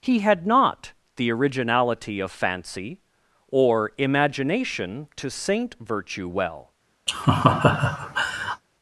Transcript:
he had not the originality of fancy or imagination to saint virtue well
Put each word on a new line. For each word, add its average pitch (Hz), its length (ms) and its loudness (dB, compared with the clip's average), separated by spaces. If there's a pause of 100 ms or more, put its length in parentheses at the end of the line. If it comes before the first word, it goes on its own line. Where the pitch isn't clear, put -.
he 247 180 2
had 196 280 2
not 226 460 2 (220)
the 117 160 0
originality 120 880 2
of 95 120 -4
fancy 95 680 -6 (460)
or 117 500 2
imagination 139 1080 -2 (100)
to 139 120 -8
saint 226 500 -4
virtue 104 480 -6
well 87 460 -4 (2000)